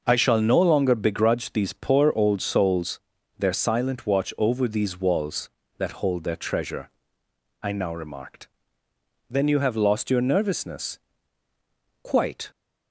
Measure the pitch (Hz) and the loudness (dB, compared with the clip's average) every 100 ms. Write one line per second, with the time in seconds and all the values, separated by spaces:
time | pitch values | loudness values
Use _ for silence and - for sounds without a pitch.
0 | - 123 - 113 110 135 180 147 135 117 | 2 2 4 2 4 4 4 4 2 2
1 | 107 101 110 120 - 110 98 - - 135 | 0 2 2 2 -2 -2 -2 -4 0 2
2 | 147 - 104 101 - 110 98 90 87 - | 4 2 0 0 0 2 4 2 -2 -10
3 | _ _ _ - 98 87 - 113 131 127 | _ _ _ -2 -2 0 -2 -2 -2 -4
4 | - 98 92 - 110 123 123 107 104 90 | 0 0 0 -2 0 0 -2 -2 -4 -2
5 | 92 85 76 - - _ _ _ 92 - | 0 0 -2 -8 -12 _ _ _ -8 -2
6 | 98 90 82 82 - 90 78 73 67 _ | -2 -2 -4 -6 -4 -4 -4 -10 -12 _
7 | _ _ _ _ _ _ 101 101 87 85 | _ _ _ _ _ _ -6 -4 -4 -6
8 | 78 69 69 - - _ _ _ _ _ | -10 -12 -14 -18 -20 _ _ _ _ _
9 | _ _ _ 127 147 147 135 110 104 107 | _ _ _ -2 2 2 0 2 2 2
10 | - 127 127 165 208 175 90 71 - - | 2 2 4 2 0 -4 -8 -10 -10 -12
11 | _ _ _ _ _ _ _ _ _ _ | _ _ _ _ _ _ _ _ _ _
12 | - 254 117 - - _ _ _ _ | -2 0 0 -6 -16 _ _ _ _